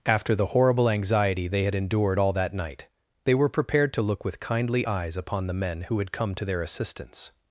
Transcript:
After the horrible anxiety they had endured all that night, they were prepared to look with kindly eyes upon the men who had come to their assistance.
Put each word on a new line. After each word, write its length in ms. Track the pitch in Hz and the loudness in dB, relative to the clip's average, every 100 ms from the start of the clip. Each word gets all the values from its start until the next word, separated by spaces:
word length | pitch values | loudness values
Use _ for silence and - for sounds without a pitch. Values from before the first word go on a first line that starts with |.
After 280 | - 110 - | 2 2 2
the 140 | 101 98 | 2 2
horrible 420 | 123 127 123 120 | 4 4 4 2
anxiety 580 | 104 98 107 101 92 90 | 2 2 2 2 0 0
they 180 | 101 | 0
had 100 | 98 | 0
endured 420 | 98 95 107 101 95 | 0 0 2 2 2
all 160 | 98 | 2
that 220 | 95 92 | 0 -2
night, 320 | 98 82 69 - _ _ _ | -4 -6 -8 -20 _ _ _
they 100 | - | 0
were 140 | 131 143 | 2 2
prepared 440 | - - 147 143 | 0 0 2 2
to 80 | - | 0
look 240 | 104 101 | -2 -2
with 140 | 101 - | -4 -8
kindly 480 | - 117 120 123 | -4 -2 0 0
eyes 320 | 113 98 85 85 | 0 -2 -2 -6
upon 320 | - 101 92 | -4 -4 -2
the 100 | 92 | -2
men 240 | 92 82 90 | -2 -4 -2
who 80 | 110 | -2
had 120 | 98 | -2
come 240 | - 110 | -2 -4
to 100 | 92 | -2
their 160 | 98 90 | -2 -2
assistance. 680 | 82 - - - 64 - - _ _ | -2 -2 -4 -6 -8 -8 -8 _ _